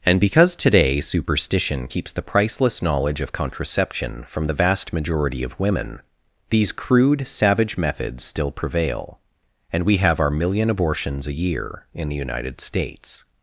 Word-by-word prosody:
And 90 +1 +4
because 165 - +5
today 70 - +4
superstition 70 -2 +1
keeps - - -4
the - - -6
priceless 115 +4 +2
knowledge 75 -2 -2
of - - -7
contraception - - +1
from 75 - -6
the 80 - -2
vast 90 +6 +1
majority 75 -5 -3
of 65 - -9
women, 100 -1 -3 0.5
these 110 -2 +3
crude, 135 +2 +2
savage 105 0 +2
methods 75 -7 -3
still 70 +1 0
prevail, 80 +2 -5 0.5
and 85 +1 -2
we 105 0 +3
have 90 -4 +2
our 75 -2 +1
million 95 +9 -1
abortions 75 -7 -3
a 70 - -5
year 85 +2 -5
in 80 -3 -7
the 75 - -5
United 65 -2 -6
States. - - -2
85 Hz, 150 wpm, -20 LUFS, 75-100 Hz, 0.5 s, because